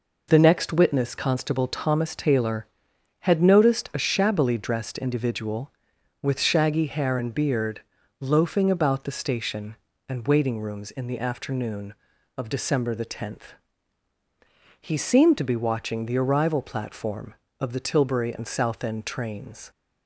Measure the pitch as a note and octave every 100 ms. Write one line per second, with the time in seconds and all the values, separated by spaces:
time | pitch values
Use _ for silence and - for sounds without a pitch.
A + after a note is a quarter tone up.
0 | _ _ _ D#3 D#3+ E3 - D#3+ F3 C3+
1 | A#2+ - C#3 B2+ - C3 B2+ - D3+ D#3
2 | D#3+ - D#3 C#3 A2+ A2 - _ _ _
3 | _ _ - D#3+ F3+ G3+ A3+ A3+ - D#3
4 | - - G3+ F#3+ B2+ A#2+ - A#2 A2 -
5 | B2+ A#2+ A#2+ A2 A2 A2 C#3+ _ _ _
6 | _ _ C#3 C3+ - D#3+ D#3 D#3 D3+ D3
7 | C3+ B2+ A#2+ A2+ D3+ A#2+ A2 G#2+ _ _
8 | _ _ C3+ D3+ E3 G3+ F#3+ F3+ D3 C3+
9 | - - - A#2+ - G#2+ G#2 A2+ _ _
10 | - B2+ A#2 D3 C3 A2 G#2+ G#2 G#2 -
11 | B2 B2 B2 A#2+ - C3 A#2+ G#2 G2+ -
12 | _ _ _ - A#2 C3 - C3+ A#2+ A2
13 | A2+ - G#2 - - - _ _ _ _
14 | _ _ _ _ _ _ _ _ - D#3
15 | - B3 E4 D4 B2+ A#2 A#2 A2+ - A2+
16 | A2+ B2 C3 C#3+ D#3+ D#3 - A2+ G#2+ -
17 | A2 G#2 A2 - _ _ B2+ B2 - D#3
18 | C3+ B2+ A#2 A#2 A#2+ - A#2+ A2 A#2 A2
19 | - - A#2 G2+ - - - _ _ _